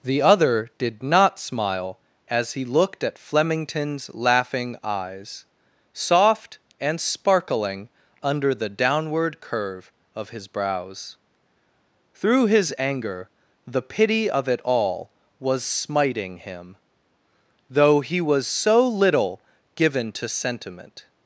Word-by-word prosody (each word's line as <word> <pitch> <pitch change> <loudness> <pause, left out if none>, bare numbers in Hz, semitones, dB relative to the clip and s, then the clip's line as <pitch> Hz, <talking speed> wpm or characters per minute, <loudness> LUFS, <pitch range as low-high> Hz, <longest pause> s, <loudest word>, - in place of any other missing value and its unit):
The 135 +2 0
other 120 - +5
did 115 -2 -5
not 190 +7 +5
smile 95 - -4 0.3
as 120 -1 -1
he 135 -1 -5
looked 155 +10 +1
at - - -3
Flemington's 150 -2 -2
laughing 125 +1 +1
eyes, 95 0 -7 0.5
soft 210 +5 +3 0.2
and 155 +4 -2
sparkling 110 - 0 0.3
under 140 -1 0
the 110 -3 -5
downward 155 +8 -1
curve 95 -5 -7 0.2
of 110 -2 -9
his 110 -4 -12
brows. 95 -2 -6 1.0
Through 235 +3 +3
his 205 -7 +3
anger, 125 -9 -4 0.4
the 130 +1 -2
pity 220 - +1
of 135 -1 -1
it 125 -2 0
all 125 -1 -1 0.3
was 130 -1 -1
smiting 130 -11 -1
him, 90 +1 -15 0.9
though 145 +2 +6
he 175 +5 -2
was 145 -6 +1
so 230 +4 +4
little 200 -5 +2 0.3
given 135 -9 +1
to 120 - -6
sentiment. 115 -6 -6
130 Hz, 115 wpm, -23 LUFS, 110-160 Hz, 1.0 s, though